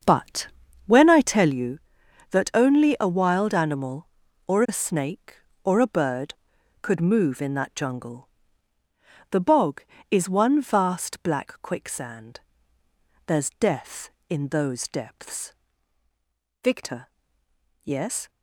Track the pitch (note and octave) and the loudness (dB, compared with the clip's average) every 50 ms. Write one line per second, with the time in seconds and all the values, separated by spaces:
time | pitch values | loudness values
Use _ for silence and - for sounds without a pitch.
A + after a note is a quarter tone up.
0 | _ - E3 - - - - - - - - - - _ - - - F#3+ A3 B3+ | _ 4 2 2 0 -8 -12 -12 -12 -12 -18 -20 -20 _ -20 -20 0 4 6 8
1 | D#4 E4+ E4+ D#4 - - - A3 F#3 D#3 C3+ B2+ B2 A#2+ C3+ - _ _ _ _ | 8 8 8 6 4 4 2 2 2 2 2 -2 -4 -6 -8 -10 _ _ _ _
2 | _ _ _ - - _ - F#3+ - - - A3+ A#3+ C4+ C#4+ D4 D4+ D4 C4+ - | _ _ _ -20 -14 _ -2 -2 -2 2 2 2 4 6 4 4 4 2 2 0
3 | G#3+ F#3 F3 F#3+ F#3 F3+ F3+ F#3 G#3 G#3+ - F3 D#3+ D#3 D3 C#3 C3+ C3 C3 D3 | -2 -2 0 0 0 2 2 0 0 0 0 0 0 0 -2 -4 -6 -8 -10 -12
4 | - _ _ _ _ _ _ _ _ - F#3 G3+ A#3+ A#3+ G3+ - - - F3+ D#3 | -16 _ _ _ _ _ _ _ _ -2 0 0 0 0 -2 -6 -6 -2 -2 -2
5 | C3+ C#3 - _ _ - - _ _ _ _ _ _ F#3+ F#3 A3 B3+ A#3 - F3+ | -2 -4 -8 _ _ -20 -20 _ _ _ _ _ _ 0 2 2 2 2 0 -2
6 | D3 C3 B2+ B2+ C#3+ - - _ _ _ _ _ _ _ _ _ - - G3 D#3+ | 0 0 -2 -4 -6 -8 -12 _ _ _ _ _ _ _ _ _ -4 -4 -2 0
7 | E3 F3 A3 A#3 F#3 C#3+ B2+ - C#3+ C#3 C#3 C#3 C3 - _ - D3+ C3 B2+ B2 | 2 2 2 2 2 0 -2 -4 -4 -4 -2 -4 -4 -6 _ -6 -6 -6 -6 -8
8 | - A#2+ A#2 B2+ C3 _ _ _ _ _ _ _ _ _ _ _ _ _ _ _ | -12 -14 -16 -16 -20 _ _ _ _ _ _ _ _ _ _ _ _ _ _ _
9 | _ _ - - - _ - F#3+ F3+ - D#4 D4 G3+ D3 - - - _ - - | _ _ -20 -20 -10 _ -2 0 4 4 4 4 4 0 -2 -8 -20 _ -20 -20
10 | - _ A3 F#3+ F3 F#3+ F#3 G3 G#3+ B3 C#4+ D4+ B3+ - - G3+ F#3 F3+ F3+ E3+ | -4 _ 0 0 0 0 0 2 4 4 4 2 0 0 0 2 2 2 -2 -4
11 | - - - - _ F3+ D3+ C#3 - - - _ - - F3+ - _ - - - | -8 -12 -12 -6 _ -2 -2 -2 -4 -10 -18 _ -8 -8 -8 -8 _ -12 -12 -12
12 | C3+ A#2+ A#2 A2+ A2 A2+ A#2+ - _ _ _ _ _ _ _ _ _ _ _ _ | -12 -12 -14 -16 -18 -20 -20 -20 _ _ _ _ _ _ _ _ _ _ _ _
13 | _ _ _ _ _ - E3 D3+ C#3 - _ _ - G#3 D3+ A#2+ - - - - | _ _ _ _ _ -2 -2 -2 -2 -4 _ _ 0 0 0 -2 -8 -16 -18 -18
14 | - - _ _ _ _ F3 C#3+ C#3+ C3+ E3 D3+ D3 C#3 B2+ B2 - - - C#3+ | -18 -18 _ _ _ _ -6 -4 -4 -2 -2 -2 -2 -2 -4 -6 -10 -8 -8 -10
15 | A2 A2+ _ _ - - - - - - _ _ _ _ _ _ _ _ _ _ | -10 -10 _ _ -16 -14 -12 -12 -12 -14 _ _ _ _ _ _ _ _ _ _
16 | _ _ _ _ _ _ _ _ _ _ _ _ - B3+ C4 - - - C3 A#2 | _ _ _ _ _ _ _ _ _ _ _ _ -2 -2 -2 -2 -8 -12 -12 -12
17 | A#2+ _ _ _ _ _ _ _ _ _ _ _ _ _ _ _ _ - C#3+ C3+ | -14 _ _ _ _ _ _ _ _ _ _ _ _ _ _ _ _ -8 -6 -6
18 | D#3+ A#3+ - - - _ _ _ | -6 -6 -8 -10 -12 _ _ _